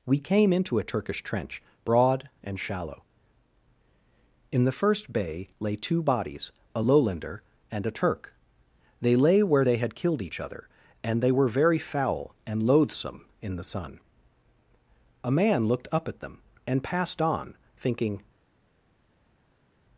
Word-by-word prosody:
We 135 +2 +3
came 195 +7 +4
into 175 -11 +1
a - - -3
Turkish - - -4
trench, - - -6 0.2
broad 130 +4 +3
and 100 -1 -7
shallow. 90 -7 -7 1.5
In 125 0 +3
the 130 - +3
first 210 +8 0
bay 90 0 -4
lay 105 -1 -2
two 170 +11 -1
bodies 120 - -1 0.2
a 110 - -1
Lowlander 110 - +2 0.3
and - - -4
a - - -1
Turk. - - -1 0.7
They 120 0 +4
lay 165 +11 +6
where 145 -9 +4
they 125 -2 +4
had 115 -2 -3
killed 170 -4 -1
each 85 - -7
other, - - -10 0.4
and 115 +1 0
they 125 +1 +4
were 130 0 +4
very 160 +7 +4
foul 145 -4 -3
and 110 0 -3
loathsome 140 +5 +2
in 95 - -6
the 90 - -8
sun. - - -7 1.2
A 125 - -3
man 150 - +3
looked 125 +2 -1
up 160 0 -1
at - - -10
them - - -13 0.2
and 130 +2 0
passed 180 0 -1
on, 160 -1 -1 0.2
thinking 115 -5 -3
130 Hz, 145 wpm, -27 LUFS, 110-155 Hz, 1.5 s, lay